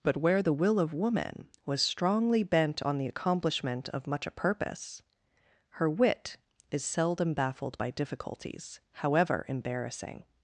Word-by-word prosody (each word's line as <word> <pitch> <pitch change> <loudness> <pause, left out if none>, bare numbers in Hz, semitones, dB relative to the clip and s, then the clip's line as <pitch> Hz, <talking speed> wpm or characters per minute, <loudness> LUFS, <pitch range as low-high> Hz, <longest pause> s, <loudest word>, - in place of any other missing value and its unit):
But 145 -1 +2
where 170 +6 +4
the 165 -5 +3
will 195 +8 +3
of 165 -3 +1
woman 210 +7 -2 0.2
was 140 -1 0
strongly 220 +8 +3
bent 160 -5 +2
on 145 0 0
the 135 -1 -2
accomplishment 145 -4 -1
of 135 0 -7
much 145 0 -2
a - - -6
purpose, - - -3 0.7
her 160 - +2
wit 170 +12 +2 0.3
is 145 -2 -2
seldom 165 +3 +1
baffled 135 -1 -3
by 125 - -2
difficulties, 145 +2 -8
however 155 +3 +2
embarrassing. 125 -2 -6
155 Hz, 145 wpm, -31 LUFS, 140-180 Hz, 0.7 s, where